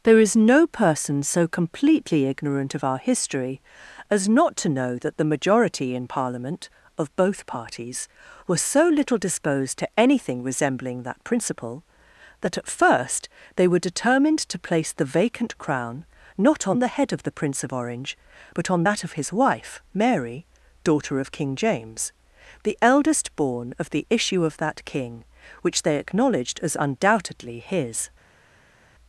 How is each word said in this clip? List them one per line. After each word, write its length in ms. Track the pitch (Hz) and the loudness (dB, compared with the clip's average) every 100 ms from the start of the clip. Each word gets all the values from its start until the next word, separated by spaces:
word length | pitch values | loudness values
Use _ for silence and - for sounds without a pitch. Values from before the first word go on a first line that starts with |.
There 160 | 226 220 | 8 6
is 160 | 214 | 8
no 300 | 226 220 269 | 6 6 6
person 560 | 339 - 196 151 - 143 | 4 4 2 2 -2 -2
so 260 | 143 175 165 | 0 0 0
completely 760 | - 165 - 285 302 - 160 | 0 -4 2 4 4 2 2
ignorant 480 | 135 135 147 139 139 | 2 -2 -2 -2 -4
of 100 | 139 | -4
our 140 | 135 131 | -2 -2
history 640 | - 247 - 139 127 135 _ - - - - | -2 -2 -2 -4 -4 -8 _ -20 -20 -20 -2
as 180 | 208 190 | 0 4
not 280 | 233 349 - | 4 2 0
to 120 | 180 | -2
know 280 | 135 127 123 | 0 -2 -2
that 200 | 151 - | -6 -2
the 140 | 156 | 0
majority 640 | 151 180 220 208 - 131 | 0 4 4 4 0 -4
in 140 | 127 123 | -4 -4
Parliament, 640 | - 127 123 123 180 - _ _ - | -4 -4 -4 -8 -8 -12 _ _ -6
of 180 | 156 | -6
both 300 | - 185 196 | 0 0 0
parties, 640 | - 131 110 - 117 123 - _ - - - | -10 -12 -10 -12 -10 -10 -12 _ -20 -14 -2
were 100 | 175 | -2
so 300 | - 269 339 | 2 4 4
little 320 | 302 - 233 | 4 2 0
disposed 580 | 185 - 160 139 135 - | 0 -2 0 0 -2 -4
to 120 | - | -2
anything 460 | - 240 277 - 123 | 2 4 4 0 -6
resembling 600 | 127 127 143 127 127 127 | -4 0 0 0 -6 -8
that 200 | 123 - | -10 -12
principle, 600 | - 240 - - 117 127 _ _ _ _ - _ | -4 -2 -2 -8 -8 -12 _ _ _ _ -20 _
that 160 | 196 - | -6 -6
at 80 | |
first 640 | - - 359 139 131 - - _ - - | -10 2 4 4 0 -6 -8 _ -8 2
they 100 | 180 | 2
were 200 | 175 180 | 2 0
determined 520 | - 233 269 294 311 | -2 2 4 4 2
to 180 | - 175 | -2 -10
place 340 | - 170 160 | -2 -2 -2
the 140 | - | -4
vacant 500 | 143 160 233 - 226 - | 0 2 0 -2 -8 -6
crown, 480 | - 131 120 127 - _ - | -6 -4 -4 -10 -16 _ -14
not 320 | - 226 311 196 | 2 2 2 0
on 120 | 240 | 0
the 140 | 247 | 0
head 200 | - 277 | 0 -2
of 80 | 165 | -2
the 160 | - - | -6 -4
Prince 260 | 151 139 | -4 -4
of 80 | 131 | -6
Orange, 460 | 127 120 120 135 - _ - - | -6 -6 -8 -10 -14 _ -20 -10
but 160 | - 175 | -6 0
on 140 | 180 | 2
that 200 | 170 208 | 2 0
of 120 | 165 | -6
his 180 | - 139 | -8 -6
wife, 480 | - 262 117 - - _ | 0 0 0 -8 -20 _
Mary, 520 | 185 240 202 120 123 - _ _ _ | 0 0 0 -4 -10 -16 _ _ _
daughter 360 | - 151 - 135 | 0 0 0 -4
of 120 | 135 | -6
King 240 | - 143 135 | -6 -6 -2
James, 560 | 220 147 113 110 - _ _ _ - - | -2 -2 -6 -10 -10 _ _ _ -20 -6
the 140 | 214 - | -6 2
eldest 520 | - 285 302 - - | 4 6 4 0 -4
born 400 | - 139 120 120 - | -2 -2 -2 -8 -10
of 100 | - | -4
the 160 | 147 - | -4 0
issue 340 | 226 - 185 | -2 0 0
of 140 | 160 - | -2 -2
that 260 | 156 - | -6 -6
king, 400 | - 151 120 117 - _ - - | -10 -8 -8 -12 -20 _ -20 -6
which 220 | 175 - | -4 -2
they 120 | 170 147 | -2 -2
acknowledged 640 | - 190 262 170 123 - | -2 0 2 0 -4 -6
as 140 | 156 - | -6 -2
undoubtedly 840 | 143 131 190 214 - - 120 117 | -4 0 2 2 -2 -14 -14 -14
his. 500 | - 185 123 110 - _ _ _ _ _ _ _ _ _ | -6 -4 -4 -8 -10 _ _ _ _ _ _ _ _ _